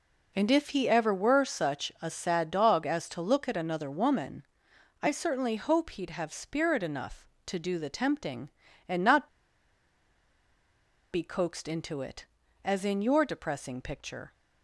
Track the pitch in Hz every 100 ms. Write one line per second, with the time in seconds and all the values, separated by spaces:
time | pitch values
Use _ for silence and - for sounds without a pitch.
0 | _ _ _ 190 208 277 285 285 226 226
1 | 220 190 214 277 262 - 151 143 - -
2 | 165 - 180 170 160 185 220 170 151 165
3 | - - 170 285 277 190 165 160 143 147
4 | 254 247 135 131 - _ _ _ _ _
5 | 254 285 - 254 240 220 - 330 320 -
6 | 175 160 156 - - 285 339 277 170 139
7 | - - - _ - 185 165 175 147 -
8 | 262 294 160 117 139 _ - - - 180
9 | 196 294 - _ _ _ _ _ _ _
10 | _ _ _ _ _ _ _ _ _ _
11 | _ 175 160 - 175 - - 160 - 147
12 | 131 - - _ _ _ - 196 202 202
13 | 214 302 285 165 - 143 - 127 - 139
14 | - 123 - _ _ _